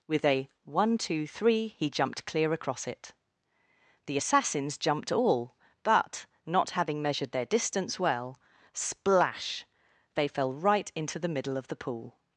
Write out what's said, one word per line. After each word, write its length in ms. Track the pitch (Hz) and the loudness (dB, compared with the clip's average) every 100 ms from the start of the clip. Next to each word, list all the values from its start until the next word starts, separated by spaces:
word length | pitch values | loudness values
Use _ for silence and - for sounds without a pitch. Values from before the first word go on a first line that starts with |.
| - | -2
With 180 | 156 | 2
a 220 | 147 135 135 _ | 4 2 -2 _
"One, 320 | - 151 220 233 | -4 0 2 2
two, 300 | - 160 151 | 0 -4 -4
three!" 400 | - 226 220 220 _ | 0 2 2 -2 _
he 120 | 151 | -2
jumped 360 | - 139 - | 0 0 -2
clear 280 | - 156 156 | -4 0 0
across 340 | 156 - 127 - | 0 -4 -4 -8
it. 260 | - - _ _ _ _ _ _ _ _ _ - | -10 -16 _ _ _ _ _ _ _ _ _ -4
The 100 | |
Assassins 600 | 139 - 277 - 151 139 - | -4 2 2 2 -2 -4 -2
jumped 340 | 160 151 - | 0 0 0
all, 440 | - 247 127 120 _ _ _ | 2 4 2 -2 _ _ _
but 420 | - 220 - - - _ | 2 4 2 -8 -16 _
not 260 | - 180 - | 0 0 2
having 300 | - 160 151 | 0 -2 0
measured 320 | 147 143 135 | 0 -2 -2
their 140 | 131 120 | -4 0
distance 520 | 233 - 202 180 - | 0 0 -4 -4 0
well 400 | 180 123 127 135 _ _ _ | 0 0 -4 -12 _ _ _
splash!!! 920 | - - - 196 185 147 - - - - _ _ _ _ | -10 -8 -4 4 6 4 0 -8 -8 -12 _ _ _ _
they 140 | - 147 | -2 -2
fell 240 | - 131 | 0 -2
right 400 | 135 190 208 - | 0 2 2 0
into 240 | - 156 165 | -6 -6 -4
the 100 | 170 | -4
middle 300 | 143 135 135 | -2 -4 -6
of 100 | - | -6
the 80 | 147 | -8
pool. 420 | - 117 120 _ _ | -6 -8 -10 _ _